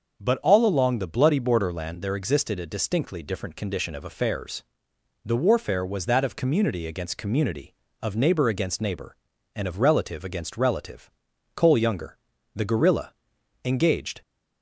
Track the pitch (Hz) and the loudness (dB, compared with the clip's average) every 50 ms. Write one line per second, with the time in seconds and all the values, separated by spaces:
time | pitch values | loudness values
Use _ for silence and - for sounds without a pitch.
0 | _ _ _ _ 98 113 131 127 - 151 196 220 240 220 180 139 127 127 127 110 | _ _ _ _ -2 -2 -2 0 6 6 6 6 6 4 4 4 2 2 2 0
1 | 95 85 - 117 139 160 151 135 120 123 120 113 101 90 85 82 78 82 85 98 | -2 -2 2 4 4 4 4 2 2 2 2 2 2 0 -2 -4 -6 -6 -6 -6
2 | 98 98 98 101 95 101 135 143 - - 104 90 87 80 - 98 - - - 170 | -4 -4 -4 -4 -2 0 0 0 0 -2 -4 -4 -4 -6 -6 -6 -4 -2 -2 -2
3 | 131 - 98 87 76 71 95 - - 90 78 - 107 101 95 90 - 92 76 71 | -2 -4 -8 -10 -6 -6 -6 -6 -6 -10 -8 -8 -6 -4 -4 -4 -4 -6 -8 -10
4 | 73 85 - - 123 117 92 69 64 - - - _ _ _ _ _ _ _ _ | -10 -12 -6 -4 -2 -2 -2 -4 -6 -10 -14 -14 _ _ _ _ _ _ _ _
5 | _ _ _ _ _ 101 117 120 147 190 233 233 - - 95 92 92 92 98 98 | _ _ _ _ _ -2 -2 2 4 4 2 2 2 -2 -2 -2 -2 -2 -4 -4
6 | 87 117 120 131 139 123 - - - 127 147 196 214 156 98 87 82 80 80 - | -2 0 0 0 0 -2 -4 -4 -2 0 0 2 0 0 -2 -4 -6 -6 -6 -6
7 | 87 - - - - 98 110 147 156 104 80 71 67 - _ _ _ _ _ _ | -8 -8 -8 -6 -4 -2 0 2 2 0 -2 -6 -10 -16 _ _ _ _ _ _
8 | - 107 98 110 127 160 185 156 139 117 104 92 98 92 - - 107 104 90 71 | -8 -4 -2 2 2 2 4 4 2 2 2 0 -2 -4 -2 -2 -2 -2 -2 -4
9 | 64 - - _ _ _ _ _ _ _ _ 110 98 92 82 95 117 147 160 117 | -8 -16 -16 _ _ _ _ _ _ _ _ -4 -4 -4 -2 2 2 4 4 2
10 | 85 - 90 76 87 92 87 87 85 - - 113 127 131 101 76 - - 60 - | 0 -2 -8 -8 -8 -8 -8 -6 -8 -8 -4 0 0 0 0 -2 -6 -10 -16 -18
11 | - _ _ _ _ _ _ _ _ _ _ - - 170 151 117 110 113 104 85 | -20 _ _ _ _ _ _ _ _ _ _ 4 6 6 6 6 4 2 0 -2
12 | 82 - _ _ _ _ _ _ _ _ _ 104 110 98 113 110 143 185 156 92 | -8 -12 _ _ _ _ _ _ _ _ _ -4 0 0 2 4 4 4 4 2
13 | - - _ _ _ _ _ _ _ _ _ _ _ 127 131 123 160 170 127 76 | -2 -8 _ _ _ _ _ _ _ _ _ _ _ -2 0 2 2 2 2 0
14 | 67 - - - _ _ _ _ _ _ _ _ | -2 -10 -12 -14 _ _ _ _ _ _ _ _